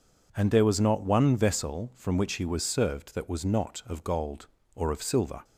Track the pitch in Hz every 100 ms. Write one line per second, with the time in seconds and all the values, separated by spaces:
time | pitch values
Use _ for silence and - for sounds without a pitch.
0 | _ _ _ - 101 110 107 98 107 107
1 | 95 104 143 120 107 - 73 78 120 -
2 | - 90 101 - 87 82 - - 101 71
3 | - 87 - 87 92 107 85 - - 80
4 | - 85 76 71 - _ _ - 82 76
5 | - 135 90 - -